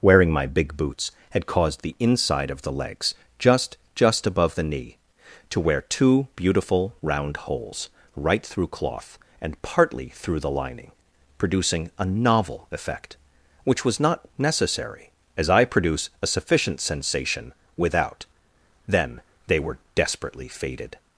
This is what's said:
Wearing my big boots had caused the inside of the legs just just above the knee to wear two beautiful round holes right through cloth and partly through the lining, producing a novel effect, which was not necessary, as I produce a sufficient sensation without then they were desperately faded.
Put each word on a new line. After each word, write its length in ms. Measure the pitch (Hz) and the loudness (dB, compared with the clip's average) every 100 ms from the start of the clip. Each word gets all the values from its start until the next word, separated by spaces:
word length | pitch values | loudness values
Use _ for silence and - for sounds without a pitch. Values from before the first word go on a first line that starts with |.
Wearing 280 | 98 92 85 | 10 8 8
my 160 | 76 | 2
big 320 | 65 73 71 76 | 0 0 -2 -2
boots 340 | 76 67 - _ _ | -4 -4 -10 _ _
had 160 | - - | -6 -2
caused 360 | - 80 76 | 0 0 -2
the 140 | 80 - | -10 -2
inside 520 | 117 123 - 69 69 | 2 2 0 -2 -2
of 120 | 69 | -6
the 80 | - | -6
legs 440 | 67 62 98 - - _ _ | -6 -8 -6 -8 -8 _ _
just 400 | 123 127 - - _ | 4 4 0 -12 _
just 300 | - 117 113 | 2 2 4
above 300 | 104 90 82 | -2 2 2
the 80 | - | 0
knee 340 | 80 71 62 - _ _ - - _ | -4 -4 -8 -20 _ _ -20 -20 _
to 100 | 104 | -2
wear 220 | 80 73 | 0 0
two 480 | - - 131 131 139 - | -4 2 4 4 0 -2
beautiful 580 | 90 95 - 92 95 - | 0 0 0 -2 -2 -6
round 320 | 78 73 73 | -4 -2 -4
holes 540 | 73 - 71 110 - - _ _ | -8 -6 -6 -6 -12 -14 _ _
right 300 | - 76 107 | -4 0 0
through 240 | - - 87 | -2 -6 -4
cloth 500 | - 76 - - - _ _ | -4 -6 -6 -14 -20 _ _
and 200 | 80 - | -10 -8
partly 520 | - - 165 131 64 | -2 2 2 0 -12
through 240 | - - 85 | -10 -4 -2
the 120 | 71 | -2
lining, 420 | 69 65 62 - _ _ _ _ _ | -4 -6 -10 -18 _ _ _ _ _
producing 520 | 92 95 - 85 80 - | 0 0 0 -2 -4 -4
a 60 | |
novel 640 | 92 101 120 113 - - - | -2 2 2 2 0 -8 -10
effect, 460 | 85 - - - - _ _ _ _ | -8 -8 -10 -12 -20 _ _ _ _
which 200 | - 123 | -2 0
was 140 | 127 107 | 0 0
not 280 | 151 170 - - | 0 0 -8 -4
necessary, 720 | 143 - - - 113 - - _ _ - | -2 0 -2 -2 -8 -14 -20 _ _ -2
as 120 | 80 | 4
I 160 | 98 | 6
produce 460 | 127 - 82 76 - _ | 6 4 2 -2 -6 _
a 40 | - | -4
sufficient 520 | - - 165 - 71 | -4 0 0 0 -6
sensation 760 | - 76 - 69 64 - 62 - _ - | -6 -6 -4 -4 -4 -6 -8 -20 _ -2
without 480 | 85 87 69 - - _ _ _ _ _ - | 0 2 -2 -8 -20 _ _ _ _ _ 0
then 340 | 95 69 60 _ _ - | 0 0 -8 _ _ 0
they 120 | 80 | 0
were 200 | 76 - _ | 0 -10 _
desperately 540 | - 78 - - 65 64 | -2 -2 -4 -10 -12 -16
faded. 500 | - 69 62 58 - _ | -10 -10 -8 -14 -16 _